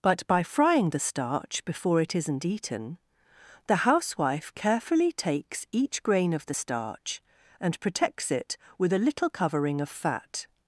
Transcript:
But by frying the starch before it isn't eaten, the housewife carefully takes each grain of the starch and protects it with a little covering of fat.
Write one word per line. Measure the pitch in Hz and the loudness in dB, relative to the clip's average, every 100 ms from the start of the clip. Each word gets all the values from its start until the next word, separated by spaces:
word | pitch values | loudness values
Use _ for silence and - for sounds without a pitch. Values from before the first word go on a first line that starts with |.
But | 190 185 - | 2 0 2
by | 180 | 2
frying | 170 - 311 302 185 | 2 4 4 6 2
the | 143 | 0
starch | - - 123 139 - - | -2 -4 -2 -4 -4 -8
before | - - 185 165 | -6 -4 2 2
it | 160 | 2
isn't | 180 156 139 | -2 -2 -2
eaten, | 175 208 - 110 110 170 _ _ _ - - - - | -2 -4 -6 -8 -8 -12 _ _ _ -20 -20 -18 0
the | 190 220 | 2 4
housewife | 320 - - 139 147 - | 2 0 -2 0 0 -6
carefully | - 214 233 - 330 349 | -2 0 0 2 2 2
takes | - 165 147 - - - | 0 -2 -2 -4 -14 -4
each | 220 277 - | -2 -2 -2
grain | - 190 180 | 2 2 2
of | 160 - | 0 -2
the | |
starch | 135 - 120 110 - - - _ _ _ _ | -6 -4 -4 -4 -8 -10 -12 _ _ _ _
and | 180 - | -2 0
protects | 208 - - - - | -4 0 0 0 -4
it | 127 - - - - | -4 -4 -14 -14 -2
with | 185 | 2
a | 190 | 4
little | 247 - 339 | 2 0 -4
covering | - 170 151 147 143 | 0 0 2 0 -2
of | 143 | -4
fat. | - 160 123 - - - _ | -2 -2 -2 -6 -14 -14 _